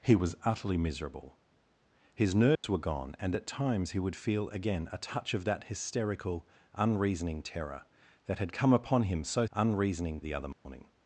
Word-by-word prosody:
He 120 Hz, -, +9 dB
was 90 Hz, -3 st, +1 dB
utterly 100 Hz, -5 st, +1 dB
miserable, 80 Hz, -4 st, -4 dB, 0.8 s
his 100 Hz, -4 st, +3 dB
nerves 125 Hz, +10 st, +6 dB
were 95 Hz, -4 st, +1 dB
gone, 75 Hz, -3 st, -4 dB
and 90 Hz, -2 st, -1 dB
at -, -, -5 dB
times 120 Hz, -11 st, 0 dB
he 100 Hz, -, -1 dB
would 95 Hz, -1 st, -2 dB
feel 105 Hz, -1 st, -1 dB
again 100 Hz, -5 st, -3 dB
a -, -, -6 dB
touch -, -, -4 dB
of -, -, -2 dB
that -, -, 0 dB
hysterical, 95 Hz, -6 st, -3 dB, 0.3 s
unreasoning 100 Hz, -7 st, +1 dB
terror 75 Hz, -4 st, -7 dB, 0.4 s
that 95 Hz, +1 st, -3 dB
had 95 Hz, -5 st, -2 dB
come 130 Hz, +5 st, +5 dB
upon 120 Hz, +1 st, +4 dB
him 90 Hz, -6 st, -1 dB
so 120 Hz, +7 st, +2 dB
unreasoning 100 Hz, -7 st, +1 dB
the 75 Hz, -1 st, -6 dB
other 70 Hz, 0 st, -5 dB
morning. 65 Hz, -1 st, -15 dB
95 Hz, 175 wpm, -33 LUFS, 85-105 Hz, 0.8 s, He